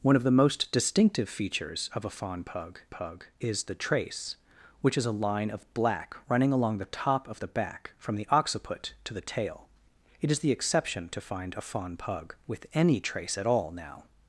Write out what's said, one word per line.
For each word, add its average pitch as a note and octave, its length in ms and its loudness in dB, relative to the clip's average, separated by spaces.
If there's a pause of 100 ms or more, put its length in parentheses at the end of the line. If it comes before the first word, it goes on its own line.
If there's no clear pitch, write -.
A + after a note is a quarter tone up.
One C#3 140 8
of B2 80 4
the B2+ 80 4
most C3+ 400 6
distinctive C3+ 580 4
features - 640 -6
of G#2 120 -6
a G#2 40 -4
fawn F2+ 340 -6
Pug E2+ 460 -10
Pug E2 360 -10 (160)
is A2 240 -2
the - 100 -6
trace, - 640 -2 (440)
which C3+ 160 4
is B2+ 80 0
a A2 160 -2
line G#2 300 0
of G#2 240 -10
black A2 420 0 (120)
running B2+ 240 4
along A2+ 260 2
the G2 140 -8
top - 340 0
of A2 140 -12
the G2+ 80 -6
back - 500 -4
from G#2+ 200 -4
the G#2 120 -6
occiput - 640 0 (120)
to A2 100 -10
the F#2 80 -6
tail. - 460 -6 (520)
It D3+ 100 0
is D3+ 100 0
the D3 100 2
exception - 580 0
to - 120 -8
find F#2 340 -6
a - 80 -6
fawn F2+ 340 -6
Pug E2 380 -8 (120)
with - 280 -8
any D#3 260 6
trace - 380 -6
at G2 80 -2
all G#2+ 240 2
now. D#2+ 340 -14 (240)